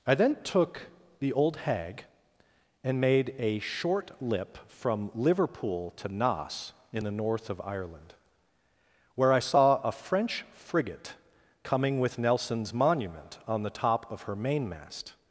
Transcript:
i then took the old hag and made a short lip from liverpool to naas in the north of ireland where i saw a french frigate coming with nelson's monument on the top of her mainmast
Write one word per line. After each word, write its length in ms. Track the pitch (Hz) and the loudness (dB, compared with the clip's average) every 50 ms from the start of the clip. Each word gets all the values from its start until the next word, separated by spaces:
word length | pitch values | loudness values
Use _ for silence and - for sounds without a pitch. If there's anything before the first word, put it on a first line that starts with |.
| _ | _
i 100 | 127 - | 4 4
then 220 | - 214 277 - - - | 6 6 4 2 0 -6
took 440 | - - 190 165 170 - - - - - - - _ _ _ | 0 2 2 2 2 -2 -14 -16 -16 -20 -20 -20 _ _ _
the 120 | 139 139 117 | -2 0 2
old 240 | 131 147 165 156 | 2 2 2 0
hag 480 | - - 151 120 95 82 87 107 - - - _ _ _ _ _ _ _ _ _ _ _ _ _ _ - | -2 -2 -2 -2 -2 -4 -8 -10 -14 -16 -20 _ _ _ _ _ _ _ _ _ _ _ _ _ _ -4
and 160 | 131 131 131 | -2 0 2
made 360 | 135 131 131 135 127 123 - | 4 4 4 4 4 0 -4
a 220 | 135 120 110 107 107 | -2 -2 0 0 -2
short 520 | - - - - - 170 185 202 185 - - - | -4 -6 -8 -4 -2 0 0 -2 -4 -8 -12 -8
lip 360 | 135 120 110 90 98 - - - - | -2 -2 0 -2 -2 -6 -12 -20 -20
from 440 | - - - - 127 110 104 104 101 - | -20 -20 -4 -2 0 0 0 -2 -6 -4
liverpool 800 | 110 120 156 180 196 180 147 - - - 107 90 87 87 87 - | 0 2 2 4 4 0 -2 -2 -6 -4 -2 -2 -2 -4 -8 -10
to 120 | - - 95 | -10 -10 -8
naas 640 | 98 101 120 127 104 78 76 - - - - - - _ _ _ - | -4 0 0 0 0 -2 -6 -8 -10 -12 -12 -14 -18 _ _ _ -6
in 120 | 113 | -6
the 80 | 110 104 | -4 -4
north 380 | 101 104 107 110 113 113 - - | -4 -4 -2 -2 -2 -4 -4 -8
of 120 | 101 87 | -8 -8
ireland 540 | - 98 101 98 92 85 82 78 80 82 - _ _ _ _ _ _ _ _ _ _ _ _ _ _ _ _ _ _ _ _ | -6 -8 -6 -8 -8 -10 -12 -16 -20 -20 -20 _ _ _ _ _ _ _ _ _ _ _ _ _ _ _ _ _ _ _ _
where 180 | - 131 131 | 2 4 6
i 60 | 131 127 | 6 4
saw 420 | - - - 143 135 139 139 - | 2 4 6 6 8 8 6 4
a 80 | - 117 | 2 -4
french 540 | - - - - 185 190 226 233 - - - - | -4 -6 -4 0 0 0 0 0 -4 -8 -10 -12
frigate 640 | - - - - - 170 127 98 80 - - - - - _ _ _ _ _ _ _ _ | -20 -20 -12 -2 0 0 0 0 -8 -12 -14 -16 -18 -18 _ _ _ _ _ _ _ _
coming 360 | _ - 139 131 135 135 139 131 | _ 0 0 2 2 0 2 0
with 200 | 127 120 - - | 0 0 0 0
nelson's 540 | 120 117 123 120 - - 117 117 110 98 | 2 2 2 2 0 -2 -4 -4 -4 -4
monument 680 | 110 120 131 156 170 147 107 87 80 78 73 78 - - - | 0 2 2 4 2 2 -2 -6 -8 -14 -16 -18 -20 -14 -4
on 160 | - 113 110 | -4 -2 -2
the 80 | 104 104 | -2 -4
top 400 | - - - 117 113 113 - - | -4 0 2 2 2 0 -2 -8
of 120 | 110 95 | -12 -10
her 120 | - - 101 | -8 -8 -6
mainmast 800 | 101 110 135 147 151 131 98 85 78 73 - - - - - - _ _ _ | -4 -2 -2 -2 -2 -2 -4 -8 -10 -12 -16 -16 -16 -16 -16 -20 _ _ _